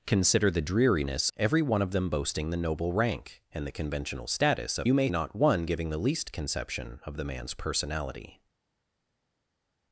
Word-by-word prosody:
Consider 100 +1 +5
the 85 -1 0
dreariness 80 - +2
every 160 +10 +3
one 110 -9 +2
of 95 -2 -1
them 90 -2 0
boasting 75 +1 -2
the 85 - -2
noble 85 +1 -2
rank 110 +1 -1
and 75 - -6
the 70 - -8
conventional 75 -2 -6
status - - +2
of - - -1
you 125 - +5
may 135 0 +4
not 80 -4 -3
one 85 - +4
giving 85 -1 -3
the 75 - -3
least 135 - -1
conception 70 -3 -5
of 75 -1 -10
the 75 - -5
man's 65 -3 -6
personality. 75 -3 -4
85 Hz, 170 wpm, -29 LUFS, 75-105 Hz, -, Consider